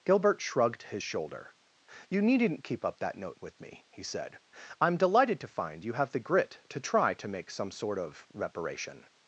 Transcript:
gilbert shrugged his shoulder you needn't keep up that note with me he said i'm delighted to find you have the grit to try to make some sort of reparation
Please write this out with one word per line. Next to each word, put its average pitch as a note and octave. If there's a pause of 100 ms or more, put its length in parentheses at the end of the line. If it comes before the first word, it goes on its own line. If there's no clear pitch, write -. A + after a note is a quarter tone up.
gilbert G3
shrugged A#2
his G#2
shoulder - (540)
you G3
needn't A3+
keep -
up F2
that -
note F#2+
with -
me -
he -
said - (400)
i'm F3
delighted G3
to A#2+
find E2
you A2+
have C#3
the C3+
grit - (100)
to D3
try C3+
to -
make F#2+
some G2
sort G#2
of D#2+
reparation C#2+ (240)